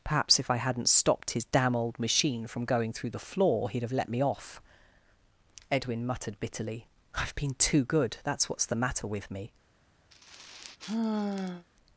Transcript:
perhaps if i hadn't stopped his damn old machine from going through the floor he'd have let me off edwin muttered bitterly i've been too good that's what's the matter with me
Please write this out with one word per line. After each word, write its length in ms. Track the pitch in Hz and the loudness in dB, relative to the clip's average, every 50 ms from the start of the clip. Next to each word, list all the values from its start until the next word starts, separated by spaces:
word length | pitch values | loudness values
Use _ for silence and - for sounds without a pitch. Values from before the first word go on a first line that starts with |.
| _ | _
perhaps 360 | - 151 143 - - - - | 0 0 0 4 4 2 2
if 100 | 131 - | 4 0
i 80 | 127 | 0
hadn't 320 | 113 117 131 123 120 113 - | 0 0 -2 -2 0 2 4
stopped 420 | - - - 156 131 - - - | 4 6 6 4 4 4 0 -4
his 140 | - 117 107 | -4 -4 -2
damn 300 | _ - 135 127 127 123 | _ 2 4 4 4 2
old 240 | 120 117 117 113 - | 2 0 -2 -2 -2
machine 480 | 117 107 - - - 151 123 113 113 | 0 2 2 4 4 2 0 -2 -6
from 180 | 107 - 120 120 | -6 -4 -4 0
going 260 | 113 131 117 113 110 | 2 2 2 2 0
through 200 | 113 - - 120 | -4 -4 -6 -6
the 80 | 110 107 | -6 -8
floor 500 | - - - 180 196 175 120 107 104 101 | -10 -6 0 2 4 4 4 2 0 -2
he'd 140 | - 123 117 | -2 -2 -2
have 80 | 113 | 0
let 180 | 131 131 - - | -2 -2 -2 0
me 120 | 117 120 | 0 0
off 400 | 139 135 107 - - - - - - - - - - - _ _ _ _ _ _ _ _ _ _ _ _ _ - - _ | 2 0 0 -4 -8 -16 -16 -18 -20 -20 -20 -20 -20 -20 _ _ _ _ _ _ _ _ _ _ _ _ _ -20 -2 _
edwin 360 | 139 135 - 123 117 113 120 | 0 0 0 -2 -4 -2 -2
muttered 340 | 123 120 - - 113 101 - | -4 -4 -4 -6 -10 -6 -6
bitterly 480 | 110 107 - - 110 110 110 117 - _ _ _ _ _ - | -8 -6 -6 -6 -6 -6 -6 -8 -12 _ _ _ _ _ -4
i've 240 | - - - - | -4 -4 -4 -2
been 200 | - 143 139 127 | -2 -2 -2 0
too 300 | _ - - - 151 123 | _ 2 4 6 4 4
good 320 | - 160 156 131 107 - - - | 4 2 2 2 2 -2 -6 -4
that's 260 | 143 139 - - - | -4 -2 -2 -2 -2
what's 160 | - - - | 0 -4 -2
the 100 | - 113 | -2 0
matter 320 | 113 123 123 - - - | 0 0 0 -2 -4 -4
with 220 | 104 107 101 - - | -4 -4 -6 -6 -8
me 220 | 95 98 101 - _ _ _ _ _ _ _ _ _ _ _ _ - - - - - - - - - - - - - _ - 185 214 226 226 220 214 214 208 202 196 196 190 185 180 175 175 _ _ _ _ _ _ | -10 -10 -10 -10 _ _ _ _ _ _ _ _ _ _ _ _ -20 -20 -20 -20 -20 -20 -20 -20 -18 -16 -16 -16 -16 _ -6 -2 0 0 2 2 2 0 0 0 -2 -2 -2 -4 -6 -8 -12 _ _ _ _ _ _